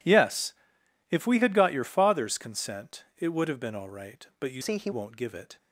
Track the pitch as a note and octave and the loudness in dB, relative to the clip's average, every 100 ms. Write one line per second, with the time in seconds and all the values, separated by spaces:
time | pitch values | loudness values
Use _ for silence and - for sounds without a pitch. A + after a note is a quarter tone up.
0 | E3 G#3 A2+ - - _ _ _ _ _ | 8 6 6 0 -8 _ _ _ _ _
1 | _ E3+ A#3 A#3+ B3 G3 F#3 C#3 A#2 - | _ -2 2 2 4 4 4 2 -2 2
2 | G3 F3+ G#2+ - A#2 G#2 - G2+ A2 - | 4 4 -2 -6 -8 -10 -8 -10 -12 -20
3 | _ _ E3+ D#3+ D#3+ C3+ A#2+ G#2+ G2 G2 | _ _ -4 -2 -2 -2 -6 -8 -10 -12
4 | G2 A#2+ - _ C3+ B2+ B2+ G#3 G3+ A#2+ | -14 -16 -20 _ -8 -6 -6 -4 -4 -6
5 | G#2 A2+ A#2+ F2+ E2 - _ | -8 -8 -8 -8 -16 -20 _